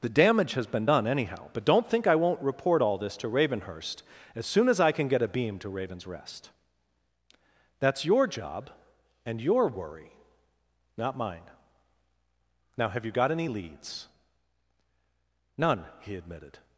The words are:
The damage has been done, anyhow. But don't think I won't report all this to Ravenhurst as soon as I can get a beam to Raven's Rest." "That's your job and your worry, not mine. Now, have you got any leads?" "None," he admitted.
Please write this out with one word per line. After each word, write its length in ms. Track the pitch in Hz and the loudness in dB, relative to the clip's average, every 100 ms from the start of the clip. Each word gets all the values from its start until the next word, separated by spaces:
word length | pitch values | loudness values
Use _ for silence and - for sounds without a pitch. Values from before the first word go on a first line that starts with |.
The 80 | 120 | 2
damage 440 | 113 190 226 143 | 4 6 6 2
has 140 | 135 110 | -2 -4
been 200 | 113 | 0
done, 220 | 113 147 110 | 4 4 2
anyhow. 440 | 139 104 95 - | -2 -4 -8 -10
But 120 | 117 | -2
don't 240 | 107 196 233 | 4 4 4
think 180 | 233 214 | 0 4
I 80 | |
won't 260 | 160 170 170 | 4 2 0
report 400 | 135 131 180 165 | -4 -2 2 4
all 160 | 110 98 | 4 2
this 200 | 101 - | -4 -6
to 120 | 117 | -2
Ravenhurst 760 | 123 156 117 92 80 - - _ - - | 0 2 0 -6 -12 -12 -14 _ -20 -16
as 120 | - - | -10 0
soon 220 | 196 247 | 2 4
as 120 | 190 | 4
I 100 | 160 | 4
can 180 | 156 139 | 4 0
get 140 | 127 | 2
a 40 | |
beam 340 | 110 127 117 98 | 0 -2 -4 -6
to 100 | 101 | -8
Raven's 380 | 95 95 90 92 | -8 -8 -10 -12
Rest." 440 | 82 - - - _ _ _ _ _ _ _ _ _ _ _ _ _ | -12 -14 -18 -20 _ _ _ _ _ _ _ _ _ _ _ _ _
"That's 260 | 135 135 | 0 0
your 220 | 156 233 254 | 2 2 2
job 440 | - 82 85 135 - _ _ _ _ | -2 -8 -10 -12 -20 _ _ _ _
and 160 | 117 113 | -8 -4
your 260 | 127 240 202 | 2 2 2
worry, 460 | 95 80 80 - - _ _ _ _ _ _ _ - | -2 -10 -14 -20 -20 _ _ _ _ _ _ _ -6
not 200 | 120 135 | -6 -2
mine. 320 | 110 85 - - _ _ _ _ _ _ _ _ _ _ _ - | -6 -6 -16 -20 _ _ _ _ _ _ _ _ _ _ _ -4
Now, 120 | 113 | -2
have 160 | 113 | -2
you 60 | 110 | -4
got 200 | 113 131 | 0 0
any 180 | 165 165 | 0 -4
leads?" 640 | 107 85 71 - - - _ _ _ _ _ _ _ _ _ _ _ _ _ _ - | -6 -8 -14 -14 -14 -16 _ _ _ _ _ _ _ _ _ _ _ _ _ _ -2
"None," 300 | 160 110 80 - | 0 0 -4 -16
he 160 | - 95 | -10 -10
admitted. 420 | 85 82 73 - _ | -10 -16 -16 -20 _